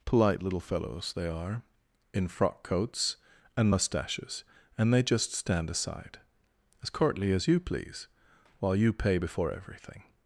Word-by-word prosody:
Polite 110 -7 +4
little 95 -1 -2
fellows, 85 - -5
they 85 +1 -4
are, 90 +8 -5 0.5
in 95 -3 0
frock - - 0
coats, - - 0 0.4
and 110 -3 +5
mustaches, 95 -1 0 0.3
and 110 +2 +4
they 125 0 +7
just 120 -2 +2
stand 85 -5 -1
aside, 85 - -4 0.6
as - - -4
courtly 95 +1 +2
as 95 - +1
you 170 +2 +6
please, - - -7 0.5
while 95 -1 +1
you 110 +1 +5
pay 95 -4 +2
before 90 -1 -2
everything. - - -15
100 Hz, 145 wpm, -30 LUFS, 90-115 Hz, 0.6 s, they